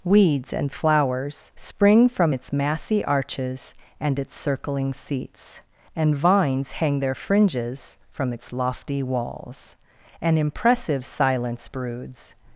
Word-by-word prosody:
Weeds 175 -9 +4
and 140 - -2
flowers 145 -2 0
spring 215 +4 +5
from 175 - +2
its 130 -2 -4
massy 150 +9 0
arches 130 -2 -3 0.3
and 145 -3 0
its 140 -1 -5
circling 140 -1 -2
seats, 135 0 -8 0.4
and 155 -2 +3
vines 145 -4 +3
hang 145 -3 0
their 130 -1 -1
fringes 140 - 0
from 130 -3 -3
its 120 +1 -11
lofty 130 +2 -3
walls. 125 -2 -6 0.4
An 165 -1 +3
impressive 155 - +1
silence 120 -3 -1
broods 125 0 -8
140 Hz, 120 wpm, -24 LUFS, 130-160 Hz, 0.4 s, spring